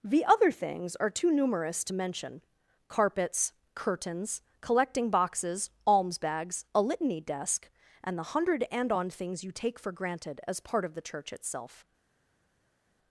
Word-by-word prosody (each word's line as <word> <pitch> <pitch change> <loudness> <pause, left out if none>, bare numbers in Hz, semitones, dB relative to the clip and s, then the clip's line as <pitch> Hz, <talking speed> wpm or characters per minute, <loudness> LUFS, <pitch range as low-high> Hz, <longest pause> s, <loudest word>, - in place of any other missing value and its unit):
The 290 +10 +4
other 415 -2 +8
things 175 -8 -6
are 215 0 +1
too 345 - +3
numerous 205 - +2
to 190 - -5
mention, 185 -1 -5 0.5
carpets, 200 -4 +2 0.2
curtains, 190 0 -3 0.2
collecting 250 0 +3
boxes, 180 -1 +1
alms 190 -4 +5
bags, 160 +3 -3
a 210 - +6
Litany 245 - 0
desk, 150 -2 -1 0.3
and 185 -1 -4
the 165 - -7
hundred 315 -2 +2
and 240 -1 +1
on 185 -2 +1
things 180 +1 -7
you 190 - -8
take 235 +7 -4
for 200 - -5
granted 175 -4 -6
as 185 0 -3
part 220 -6 -1
of 160 - -8
the 165 - -8
church 150 -2 -9
itself. - - -8
190 Hz, 150 wpm, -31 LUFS, 175-235 Hz, 0.5 s, other